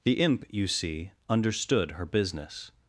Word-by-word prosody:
The 125 Hz, +7 st, +4 dB
imp, 145 Hz, -8 st, +3 dB
you 100 Hz, -2 st, -1 dB
see, 85 Hz, +1 st, -2 dB, 0.2 s
understood 110 Hz, -7 st, +2 dB
her 90 Hz, +2 st, -8 dB
business." 90 Hz, -6 st, -3 dB
100 Hz, 145 wpm, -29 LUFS, 85-110 Hz, 0.2 s, The